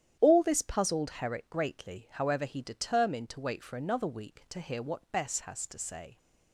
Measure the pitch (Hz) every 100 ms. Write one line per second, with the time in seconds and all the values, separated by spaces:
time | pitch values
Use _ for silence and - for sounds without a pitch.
0 | _ _ 269 339 330 302 - - 196 160
1 | 151 - 120 117 - 160 151 - - 92
2 | - - 139 143 143 139 123 113 - 233
3 | 233 120 117 - 135 113 - 123 156 247
4 | 202 110 107 - - 180 160 120 127 165
5 | _ 190 139 - - 92 - - - 82
6 | 85 - _ _ _